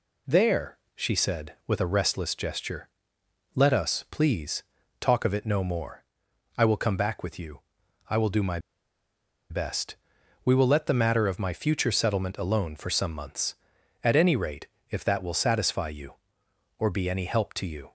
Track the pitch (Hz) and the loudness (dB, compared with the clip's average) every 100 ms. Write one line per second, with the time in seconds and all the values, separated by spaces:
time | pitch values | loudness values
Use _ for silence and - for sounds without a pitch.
0 | _ _ - 160 226 123 71 - _ - | _ _ 2 2 4 0 -2 -14 _ -8
1 | - 98 - 82 76 - - 107 90 98 | -2 0 0 -4 -8 -14 -2 0 2 2
2 | 95 - 87 - 82 - - 80 - _ | 2 -2 -4 -4 -4 -4 -8 -10 -10 _
3 | _ _ _ _ _ 123 110 120 - - | _ _ _ _ _ 2 4 4 0 -6
4 | - - 156 95 73 - _ _ _ _ | -8 0 2 2 -4 -10 _ _ _ _
5 | - 123 104 101 110 101 92 85 76 - | 2 2 2 0 0 0 0 -2 -6 -12
6 | _ _ _ _ _ - 113 107 113 98 | _ _ _ _ _ 2 4 4 2 2
7 | 104 - - - 80 76 _ _ _ _ | 0 -2 -8 -8 -12 -14 _ _ _ _
8 | _ 110 110 101 98 85 - _ _ _ | _ 0 2 2 0 -2 -6 _ _ _
9 | _ _ _ _ _ 87 73 - - - | _ _ _ _ _ -4 -4 -4 -8 -12
10 | _ _ _ _ - 131 127 151 - 127 | _ _ _ _ 2 4 4 4 2 2
11 | 113 113 101 92 95 87 147 156 123 - | 2 2 0 0 -4 -2 -2 0 0 0
12 | 113 98 92 92 92 107 85 78 90 - | 0 0 -2 -4 0 0 0 -6 -4 -2
13 | 90 78 71 - - - _ _ _ _ | -2 -4 -10 -6 -8 -8 _ _ _ _
14 | 123 131 180 127 82 71 - _ _ 98 | 2 4 4 2 -2 -6 -14 _ _ -4
15 | - 101 90 82 123 113 98 - 80 73 | -2 -2 -2 0 2 2 0 -2 -4 -8
16 | 69 - _ _ _ _ _ _ 110 95 | -12 -16 _ _ _ _ _ _ -2 0
17 | 90 92 87 117 101 - 92 76 67 | -2 -2 0 -2 -2 -6 -6 -8 -10